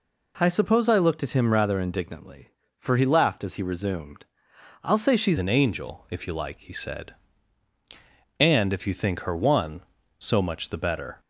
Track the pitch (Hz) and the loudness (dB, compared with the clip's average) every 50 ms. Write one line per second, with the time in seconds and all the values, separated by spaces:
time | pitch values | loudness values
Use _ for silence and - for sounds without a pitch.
0 | _ _ _ _ _ _ _ - 175 175 175 - 196 - 220 233 226 233 226 202 | _ _ _ _ _ _ _ 0 0 2 2 2 2 4 2 2 4 4 4 4
1 | 175 165 156 - - 127 - 135 120 113 110 107 107 101 101 95 92 90 85 92 | 4 2 2 0 -6 0 2 2 4 4 4 4 4 2 0 0 -2 -2 -2 -4
2 | 87 - - 73 - - - 69 - _ _ _ _ _ _ _ - - 127 123 | -6 -6 -10 -16 -16 -20 -20 -20 -20 _ _ _ _ _ _ _ -2 0 2 2
3 | 135 131 147 160 143 107 - - - 92 - - 95 90 90 85 101 101 95 85 | 4 4 4 4 4 2 0 -4 -8 -8 -6 -4 -4 -4 -4 -2 -2 -2 -4 -4
4 | 76 71 73 - - _ _ _ _ _ _ - - - - _ - - 202 220 | -6 -12 -18 -20 -20 _ _ _ _ _ _ -20 -20 -20 -20 _ -2 0 0 2
5 | - 277 262 208 - 202 170 120 90 92 110 139 143 117 82 - 69 58 - - | 4 2 2 2 2 0 0 0 0 2 2 2 2 2 0 -4 -10 -10 -12 -16
6 | - _ 90 87 - 95 82 78 76 69 73 _ - - 90 - - 73 71 - | -10 _ -10 -8 -6 -6 -6 -6 -6 -8 -10 _ -18 -12 -10 -8 -8 -8 -8 -10
7 | 73 - - _ _ _ _ _ _ _ _ _ _ _ _ _ _ _ - - | -12 -16 -20 _ _ _ _ _ _ _ _ _ _ _ _ _ _ _ -20 -20
8 | _ _ _ _ _ _ _ _ 143 170 160 117 101 98 98 92 - 104 90 - | _ _ _ _ _ _ _ _ 4 4 4 4 2 0 -2 -2 -2 -4 -4 -2
9 | - 101 87 - - 92 87 82 95 135 147 120 82 78 78 87 - _ _ _ | -2 -2 -2 -2 -4 -6 -4 0 0 2 2 2 0 -4 -10 -14 -18 _ _ _
10 | _ _ _ _ - - 120 104 92 87 80 - - - - 85 - 87 80 78 | _ _ _ _ -4 0 0 0 0 0 -4 -6 -8 -8 -6 -4 -4 -4 -4 -4
11 | 71 65 - _ _ | -8 -14 -14 _ _